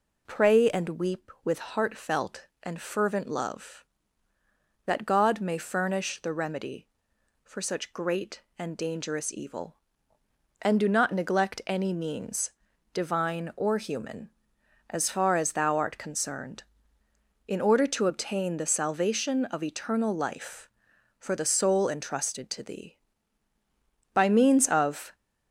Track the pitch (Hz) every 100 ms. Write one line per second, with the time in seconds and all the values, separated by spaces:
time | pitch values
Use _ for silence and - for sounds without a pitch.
0 | _ _ - - 208 220 233 185 170 165
1 | 180 185 _ - - 165 - - 220 -
2 | - 156 120 - - _ 180 165 - -
3 | 208 202 - 117 123 - - - _ _
4 | _ _ _ _ _ _ _ _ - -
5 | 214 196 214 214 185 165 - 185 185 190
6 | 190 - 165 156 156 151 135 - _ _
7 | _ _ _ _ _ - - 165 - -
8 | 175 180 208 - _ - 170 160 165 165
9 | 156 151 151 - 143 - 165 _ _ _
10 | _ _ _ _ _ _ 208 214 202 214
11 | 247 190 170 190 190 - - 190 190 175
12 | 160 151 - - - _ _ _ _ -
13 | 165 170 165 170 165 - 208 214 214 135
14 | - - 220 _ _ _ _ _ _ 170
15 | - 190 190 175 156 - 151 151 151 -
16 | 156 151 - 139 131 - _ _ _ _
17 | _ _ _ _ - 190 208 233 277 -
18 | 190 175 - 196 185 165 151 - 156 156
19 | 185 220 - 262 247 160 156 - - 226
20 | 226 180 143 - - - - _ _ _
21 | _ _ - 92 - - 95 95 98 147
22 | - 135 - - 127 - - - - _
23 | _ _ _ _ _ _ _ _ _ _
24 | _ - 196 214 269 269 254 156 147 147
25 | - _ _ _ _